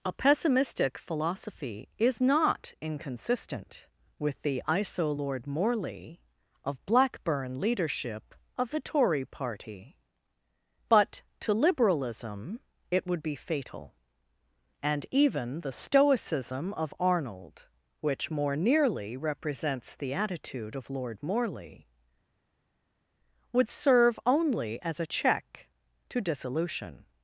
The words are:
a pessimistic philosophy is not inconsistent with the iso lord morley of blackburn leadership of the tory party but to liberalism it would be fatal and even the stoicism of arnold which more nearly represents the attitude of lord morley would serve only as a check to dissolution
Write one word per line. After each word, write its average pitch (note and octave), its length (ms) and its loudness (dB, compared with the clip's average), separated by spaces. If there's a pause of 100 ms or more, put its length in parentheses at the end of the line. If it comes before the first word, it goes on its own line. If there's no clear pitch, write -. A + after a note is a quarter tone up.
a F#3+ 80 -2
pessimistic C4+ 840 2
philosophy D3+ 880 -4 (120)
is B3 200 2
not C#4 640 2
inconsistent D3 1040 -6 (300)
with D3 240 -2
the C#3 260 0
iso E3 480 0
lord C#3 320 -4
morley C#3+ 760 -4 (420)
of C#3 220 -6
blackburn C#3+ 760 2
leadership D#3+ 720 -2 (220)
of B3+ 160 -2
the D4+ 80 0
tory F3+ 460 2
party A2+ 720 -8 (920)
but - 360 4 (180)
to G#3+ 120 0
liberalism E3 1080 0 (280)
it F#3 160 0
would F3 160 -2
be D3+ 140 -4
fatal - 580 -6 (880)
and D3 300 -2
even E3 480 2
the C#3+ 180 -6
stoicism F#3+ 1000 2
of D#3 220 -4
arnold C3 680 -2 (320)
which C#3+ 320 -2
more D3 240 0
nearly E3 640 2
represents D3 800 -4
the C3+ 160 -4
attitude D3+ 640 -6
of B2+ 120 -10
lord B2+ 320 -6
morley D3 680 -4 (1600)
would B3 160 4
serve A#3+ 560 4
only B3 600 2
as E3 160 -2
a E3 80 -2
check - 640 -2 (400)
to B3 100 -2
dissolution C#3+ 840 -4 (180)